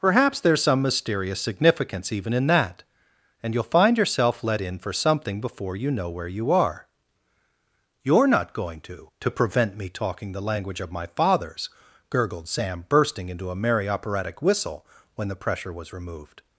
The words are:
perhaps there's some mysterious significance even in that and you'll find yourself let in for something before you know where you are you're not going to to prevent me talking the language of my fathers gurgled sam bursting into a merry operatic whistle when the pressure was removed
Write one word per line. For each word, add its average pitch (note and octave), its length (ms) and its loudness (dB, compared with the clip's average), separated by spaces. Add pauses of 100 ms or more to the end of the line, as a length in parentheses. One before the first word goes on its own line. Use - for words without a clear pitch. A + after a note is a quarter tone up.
perhaps B3 380 4
there's D#3+ 240 4
some C3+ 200 4
mysterious G2 600 -2
significance A#2 680 2
even G#2+ 220 -4
in B2+ 140 2
that C#3+ 380 2 (600)
and A2+ 100 -2
you'll A#2 100 0
find A3 340 6
yourself B2+ 440 2
let A2 200 0
in F2+ 160 -4
for F#2+ 160 -8
something B2+ 480 0
before G2 340 -6
you B2+ 160 -2
know F#2 180 -2
where F2 200 -6
you A2 220 -2
are E3+ 360 0 (1120)
you're G3+ 260 4
not F#2 260 2
going E2+ 260 -6 (120)
to C#2+ 280 -16
to B2 100 -2
prevent A2 460 0
me G2 140 -8
talking G2 420 -6
the G2 160 -6
language G2 320 -4
of F2+ 100 -8
my F2 160 -6
fathers D#3+ 640 0 (400)
gurgled F#2+ 400 -2
sam F#2 400 -4
bursting C#3+ 400 2
into F2+ 220 -6
a F2+ 60 -4
merry G#2 340 0
operatic G2 520 -4
whistle D#3 440 -2 (300)
when G#2 120 -4
the F#2+ 80 -4
pressure F#2 380 -4
was E2+ 180 -12
removed E2+ 500 -12 (160)